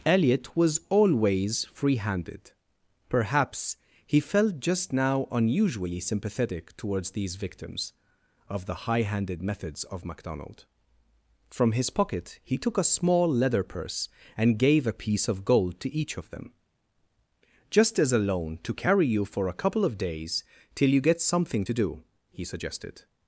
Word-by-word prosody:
Elliot 140 Hz, -6 st, +3 dB
was 165 Hz, -2 st, +4 dB
always 115 Hz, -, +3 dB
free 140 Hz, -2 st, 0 dB
handed. 95 Hz, -6 st, -6 dB, 0.6 s
Perhaps -, -, 0 dB, 0.3 s
he 150 Hz, -, +4 dB
felt 200 Hz, +4 st, +1 dB
just 180 Hz, +7 st, -1 dB
now 135 Hz, 0 st, +1 dB
unusually 115 Hz, -, +1 dB
sympathetic 100 Hz, -2 st, -4 dB
towards 95 Hz, -3 st, -4 dB
these 95 Hz, -2 st, -5 dB
victims 95 Hz, -1 st, -7 dB, 0.6 s
of 100 Hz, -2 st, -6 dB
the 90 Hz, -, -5 dB
high 115 Hz, +6 st, 0 dB
handed 100 Hz, -5 st, -4 dB
methods 95 Hz, -6 st, -5 dB
of -, -, -11 dB
Macdonald. -, -, -11 dB, 0.9 s
From 115 Hz, -2 st, +2 dB
his 130 Hz, +2 st, 0 dB
pocket 95 Hz, -, -2 dB
he 130 Hz, -, -2 dB
took 230 Hz, -, -1 dB
a -, -, +3 dB
small 175 Hz, 0 st, +4 dB
leather 125 Hz, -7 st, +2 dB
purse -, -, -6 dB, 0.3 s
and 115 Hz, +1 st, +3 dB
gave 140 Hz, +2 st, +5 dB
a 110 Hz, -, +1 dB
piece 105 Hz, -2 st, -1 dB
of 95 Hz, -4 st, -3 dB
gold 90 Hz, -7 st, +3 dB
to 130 Hz, -, -3 dB
each 155 Hz, +1 st, -4 dB
of -, -, -10 dB
them. -, -, -13 dB, 1.2 s
"Just 220 Hz, +2 st, +5 dB
as 140 Hz, -, +4 dB
a 120 Hz, -, +4 dB
loan 90 Hz, -6 st, -2 dB
to 115 Hz, -, -4 dB
carry 190 Hz, -, +3 dB
you 110 Hz, -6 st, +1 dB
for 100 Hz, -1 st, -3 dB
a 90 Hz, -, -7 dB
couple 195 Hz, +2 st, +1 dB
of 115 Hz, -, -2 dB
days 80 Hz, -3 st, -3 dB, 0.3 s
till 140 Hz, -, +3 dB
you 135 Hz, 0 st, +5 dB
get 165 Hz, +4 st, +3 dB
something 165 Hz, -, +1 dB
to 120 Hz, -, -3 dB
do," 110 Hz, -8 st, -2 dB, 0.3 s
he -, -, -9 dB
suggested. -, -, -9 dB
115 Hz, 155 wpm, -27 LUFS, 100-155 Hz, 1.2 s, gave